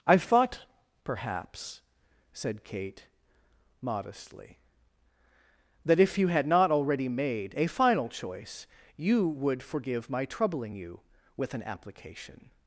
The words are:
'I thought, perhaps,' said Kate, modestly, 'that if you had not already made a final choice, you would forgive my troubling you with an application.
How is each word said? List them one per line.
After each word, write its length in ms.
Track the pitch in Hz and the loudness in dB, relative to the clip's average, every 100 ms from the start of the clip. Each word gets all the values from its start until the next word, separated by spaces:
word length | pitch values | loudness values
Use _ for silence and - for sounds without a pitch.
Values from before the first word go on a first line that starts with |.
| - | 8
'I 100 | 180 | 6
thought, 480 | - 233 254 - - _ _ _ | 8 4 4 -4 -16 _ _ _
perhaps,' 760 | - 107 120 92 - - - - _ _ _ _ _ | -8 -6 -4 -6 -8 -14 -16 -16 _ _ _ _ _
said 300 | - 131 104 | -8 -6 -6
Kate, 440 | - 98 98 - - _ _ _ _ _ _ _ | -8 -8 -8 -12 -20 _ _ _ _ _ _ _
modestly, 760 | 127 107 98 98 - 98 - - _ _ _ _ _ _ _ _ _ _ _ _ | -6 -6 -6 -14 -18 -20 -20 -20 _ _ _ _ _ _ _ _ _ _ _ _
'that 140 | 151 165 | 2 6
if 180 | 190 - | 6 4
you 100 | 185 | 2
had 200 | 170 139 | 2 4
not 240 | 175 185 | 4 6
already 360 | 151 143 139 131 | 4 2 0 0
made 460 | 123 139 113 98 | -2 -2 -2 -4
a 120 | - 170 | -2 -2
final 420 | - 254 202 117 | 2 2 4 -2
choice, 580 | - 98 92 113 - - - - - | -8 -10 -10 -14 -18 -20 -20 -20 -6
you 320 | 165 233 175 | 2 2 2
would 340 | 143 139 131 | 0 -2 -2
forgive 480 | - 147 127 120 113 | -4 -6 -2 -4 -2
my 140 | 131 | -4
troubling 520 | 135 - 220 160 110 | -4 -2 -2 -2 -6
you 260 | 101 85 87 _ _ _ - | -8 -10 -14 _ _ _ -8
with 180 | 131 | -6
an 100 | 120 | -6
application. 880 | 110 95 104 - - - - - - _ | -8 -10 -14 -18 -18 -16 -18 -20 -20 _